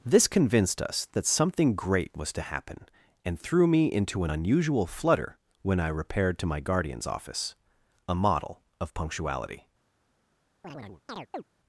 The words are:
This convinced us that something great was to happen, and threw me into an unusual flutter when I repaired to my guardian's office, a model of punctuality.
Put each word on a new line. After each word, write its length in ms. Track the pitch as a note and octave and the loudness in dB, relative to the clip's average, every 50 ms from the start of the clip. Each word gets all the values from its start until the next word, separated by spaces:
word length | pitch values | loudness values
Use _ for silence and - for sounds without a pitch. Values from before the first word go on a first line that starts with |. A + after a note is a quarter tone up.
| _ | _
This 240 | A#2+ D3+ A3+ - | 6 6 6 6
convinced 540 | - - G3+ D3+ G#2 A#2 A2+ G2 F2 - - | 6 4 2 4 6 6 4 4 4 0 -4
us 260 | - - - - - _ | -6 -4 -4 -6 -8 _
that 160 | - G#2+ F2+ | -4 -2 0
something 480 | - - - D#3 F#3 - - E3 C3+ G#2+ | 0 2 2 2 0 2 2 2 2 2
great 340 | F2 - F#2 G2 F#2 E2 - - | 0 0 0 2 2 0 -2 -6
was 160 | D#2 D#2 - - | -8 -8 -6 -6
to 80 | - | -8
happen, 460 | D#2 - D2+ C#2 - - - - - _ _ _ _ _ _ _ _ | -8 -6 -8 -8 -8 -10 -16 -16 -16 _ _ _ _ _ _ _ _
and 160 | F2+ E2+ - | -6 -6 -6
threw 280 | - - E3 F3 F3 | -6 0 2 4 4
me 180 | E3+ E3 D#3+ D#3+ | 6 6 4 4
into 380 | - - G2+ G2+ - - G2 F2 | 2 2 0 0 0 0 -2 0
an 80 | D#2 | 0
unusual 580 | D2+ D#2 D#2+ F#2+ B2+ F3 E3 D#3 D3 A#2 F2+ | 0 0 2 2 2 2 2 2 0 0 0
flutter 500 | - - - - E3 D#3 - - - - _ _ _ _ _ | -2 -4 -2 2 2 2 2 0 -10 -12 _ _ _ _ _
when 200 | - F#2+ F#2+ F2+ | -2 0 0 2
I 80 | E2 D#2+ | 0 0
repaired 500 | D#2 D#2 D#2 _ - G#2+ F#2+ F#2 F2+ - | -2 -4 -6 _ 0 0 2 0 0 0
to 80 | - | -2
my 140 | E2+ D2+ D2 | -2 -2 -2
guardian's 440 | C#2 - F#2 F#2 D#2+ C#2+ B1 A1+ - | -2 -2 0 0 -2 -2 -6 -8 -6
office, 520 | - - - - - - - - - - _ _ _ _ _ _ _ _ _ _ | -6 -6 -8 -8 -10 -8 -8 -8 -8 -10 _ _ _ _ _ _ _ _ _ _
a 80 | - F2 | -2 0
model 460 | F2 G2 G#2 F2 D2+ - - - _ _ _ _ _ | 2 4 4 2 2 -2 -6 -14 _ _ _ _ _
of 140 | F2+ - _ | -10 -8 _
punctuality. 760 | - E2 D2+ - - D#2+ D2 C2+ B1+ G#1+ G1+ G1+ - _ _ _ _ _ _ _ _ _ _ _ _ _ _ _ _ _ _ _ _ - F#3 - D3 A2+ G2 G2 D3 _ - A#3+ G3 C3+ _ - D4 - _ _ _ _ | -6 -6 -4 -4 -4 -4 -4 -4 -4 -6 -8 -10 -16 _ _ _ _ _ _ _ _ _ _ _ _ _ _ _ _ _ _ _ _ -18 -16 -14 -14 -14 -16 -16 -18 _ -14 -12 -12 -12 _ -12 -12 -12 _ _ _ _